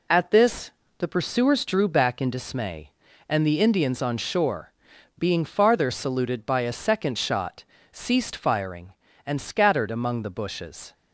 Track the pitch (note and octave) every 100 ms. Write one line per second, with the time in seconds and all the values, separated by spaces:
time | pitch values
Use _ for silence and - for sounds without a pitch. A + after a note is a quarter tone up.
0 | _ E3+ F3 G#3+ A#3+ - - _ _ _
1 | E3+ F3+ - - B3+ C#4 - F#3+ G3+ D#3
2 | B2 - C3 B2 - C3 G#2 D#2+ D2+ _
3 | _ - - D#3 D#3 D3+ A3+ G3+ C3+ B2+
4 | B2+ A#2 - F3+ D3+ F2+ - _ _ -
5 | _ _ F3 E3+ D#3 - G#3 A3+ C3 -
6 | C#3 B2+ B2 B2 A2+ C3 A#2+ - - A3
7 | D#3 A2+ - G#2+ F2+ - _ _ _ -
8 | - B3 - - C#3+ A2 F#2+ F2 F2+ _
9 | _ _ - C#3+ - - G#3 D#3 G#2 A2+
10 | A#2+ A#2+ G#2 F#2 G2+ - E2 - - _
11 | _